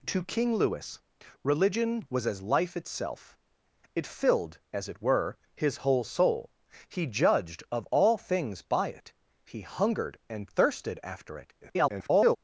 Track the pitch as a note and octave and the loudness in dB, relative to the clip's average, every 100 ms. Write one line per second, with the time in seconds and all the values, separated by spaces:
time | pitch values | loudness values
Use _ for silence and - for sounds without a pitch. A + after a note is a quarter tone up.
0 | - F#3 F3+ A3 A#3+ A3 C3+ D#2+ - - | -4 -4 -2 -2 0 2 2 0 -8 -14
1 | _ _ - - C3+ D3 G3 G3+ A#3 A#3 | _ _ -20 -6 0 2 2 0 -2 -2
2 | - B2+ A2 G2 G2 C#3+ F3 F3 - - | -2 -2 0 -4 0 0 0 -6 -8 -6
3 | D#2 - - _ _ _ _ _ _ - | -6 -6 -14 _ _ _ _ _ _ -6
4 | - - C4+ B2+ E2 - _ G2+ G2 F2 | -6 0 2 2 0 -12 _ -8 -6 -4
5 | A2+ B2 E2+ - _ - D3+ - C#3 B2+ | 2 2 0 -6 _ -2 -2 0 0 0
6 | A#2 - F3 - - _ _ - - - | 0 2 2 2 -8 _ _ -20 -10 -6
7 | D3+ G#2+ F3 F3 E2+ E2+ - A#2+ G2+ C#3 | -4 2 4 4 -2 -14 -6 -6 0 4
8 | G#3 A3 - F#3 C3 F#2+ - C#3+ F3+ - | 4 2 0 -2 -2 -8 -2 -2 -2 -8
9 | - _ _ _ _ A2 F#2 - G#3+ E3 | -18 _ _ _ _ -12 -10 0 0 2
10 | D#2 - _ G#2+ G2 - C4+ - A#2 A2 | -4 -8 _ -10 -2 2 2 2 -6 -6
11 | F#2+ F2 - D2+ C#2 _ - - - G2+ | -8 -12 -12 -14 -14 _ -8 0 0 0
12 | - F3+ A3+ - | 2 4 4 4